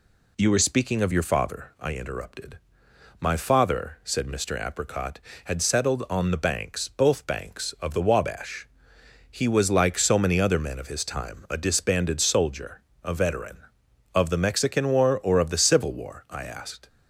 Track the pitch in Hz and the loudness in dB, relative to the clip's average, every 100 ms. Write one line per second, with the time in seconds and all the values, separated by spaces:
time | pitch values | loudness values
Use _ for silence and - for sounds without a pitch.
0 | _ _ _ - 104 101 - 127 123 117 | _ _ _ 0 2 4 2 0 0 0
1 | 98 90 - 73 62 50 - _ 76 67 | 2 0 2 0 0 -6 -16 _ -8 -8
2 | 64 64 62 - - - _ _ _ _ | -8 -10 -10 -14 -16 -20 _ _ _ _
3 | - - 85 82 - 135 107 69 - - | -20 -6 -2 -2 4 4 4 0 -4 -14
4 | - - 65 67 - 65 53 - 73 65 | -6 -4 -4 -6 -6 -6 -6 -8 -8 -6
5 | 65 - - - - 85 - 120 131 127 | -8 -10 -20 -18 -6 -2 0 2 2 -2
6 | - 92 90 90 87 62 52 - - - | -2 0 0 0 0 -2 -8 -10 -10 2
7 | 139 139 - 53 50 - - - 85 78 | 4 4 -4 -8 -8 -10 -10 -6 -4 0
8 | 92 113 85 - - - - _ _ - | 4 2 2 -8 -12 -14 -16 _ _ -20
9 | - - - - 123 110 98 95 90 - | -20 -20 -20 -2 2 4 4 4 4 2
10 | - 104 95 90 98 87 76 65 65 73 | 2 4 4 4 4 2 0 -6 -8 -8
11 | - 69 60 55 - 80 92 - - 92 | -6 -6 -8 -12 -8 -4 0 0 0 0
12 | 87 80 - 107 80 67 - - _ _ | -2 -2 0 2 0 -4 -14 -16 _ _
13 | - 80 87 65 55 - - _ _ _ | -8 0 0 -2 -12 -16 -20 _ _ _
14 | _ 92 85 85 98 104 139 - 135 131 | _ 0 2 2 0 0 -2 0 2 4
15 | 131 135 98 90 82 82 - 160 80 62 | 4 2 2 4 2 2 4 4 2 -6
16 | 57 - _ 67 60 62 - - - _ | -12 -14 _ -12 -10 -12 -14 -16 -20 _